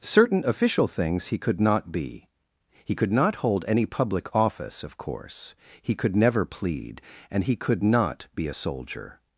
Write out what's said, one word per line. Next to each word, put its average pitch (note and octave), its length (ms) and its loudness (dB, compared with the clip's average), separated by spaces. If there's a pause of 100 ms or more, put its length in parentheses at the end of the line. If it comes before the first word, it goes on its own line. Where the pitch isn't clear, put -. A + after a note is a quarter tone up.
Certain G#3 440 6
official C#3 420 2
things F2 400 -2
he A2 100 -2
could G2+ 240 -2
not G#2+ 300 2
be; C#2 360 -6 (560)
he - 120 -2
could G2+ 160 0
not D3 240 2
hold G2+ 320 0
any A2 180 2
public G2 500 -4
office, G#2+ 480 -2
of - 140 -14
course; - 580 -10 (260)
he A2 140 -2
could F#2+ 200 0
never A2+ 280 4
plead; C2+ 580 -6 (280)
and G2 140 0
he A2+ 120 0
could G#2 280 -2
not G#2+ 520 2
be D#2+ 120 -4
a D2 60 -6
soldier. B1+ 680 -8 (180)